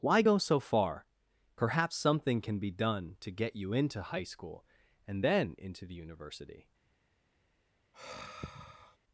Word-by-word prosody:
Why 220 +3 +6
go 215 -2 +6
so 155 -6 +3
far? - - 0 0.5
Perhaps 165 +8 +1
something 145 -6 +2
can 105 -1 -5
be 100 - -4
done 95 -3 -3
to 105 - -10
get 115 +5 -4
you 100 +1 -6
into 135 -7 0
high - - -5
school - - -13 0.4
and 100 -1 -3
then 195 -3 +3
into 95 0 -13
the 90 - -14
university." 80 -3 -15
110 Hz, 130 wpm, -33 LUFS, 95-150 Hz, 0.5 s, Why